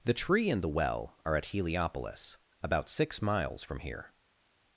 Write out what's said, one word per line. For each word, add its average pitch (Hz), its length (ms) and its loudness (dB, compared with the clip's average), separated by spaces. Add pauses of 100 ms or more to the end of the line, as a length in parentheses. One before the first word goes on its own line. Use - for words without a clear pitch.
The 120 120 2
tree 208 340 2
and 104 140 2
the 82 60 0
well 65 460 0 (100)
are 80 100 2
at 73 120 0
Heliopolis, 82 880 0 (260)
about 82 260 0
six - 340 0
miles 90 420 -2
from 69 180 -8
here. - 320 -10 (640)